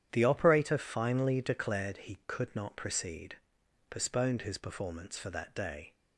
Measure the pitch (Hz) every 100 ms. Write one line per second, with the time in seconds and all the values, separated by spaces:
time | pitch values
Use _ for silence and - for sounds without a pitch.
0 | _ 117 117 143 170 156 147 147 - 113
1 | 117 127 135 131 120 127 - 101 98 98
2 | - 98 - - 123 107 101 - 98 -
3 | 90 80 82 - _ _ _ _ _ 113
4 | - 123 127 120 107 95 101 - 95 82
5 | 95 - 101 85 80 - 92 73 80 _
6 | _